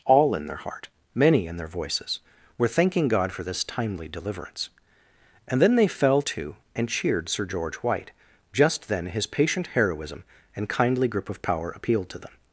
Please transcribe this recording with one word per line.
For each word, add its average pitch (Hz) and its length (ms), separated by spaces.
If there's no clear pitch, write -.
All 135 280
in 76 140
their 71 100
heart, - 300
many 135 320
in 85 120
their 82 100
voices, 82 520
were 117 100
thanking 175 400
God 95 240
for 92 120
this 90 200
timely 98 440
deliverance. 87 640
And 127 140
then 220 140
they 226 120
fell 139 340
to 73 380
and - 140
cheered 85 400
Sir - 160
George 87 320
White: 107 360
just - 340
then 90 200
his 101 200
patient 170 460
heroism 78 500
and 104 140
kindly 127 400
grip 104 200
of 101 120
power 85 300
appealed 104 400
to - 80
them. - 120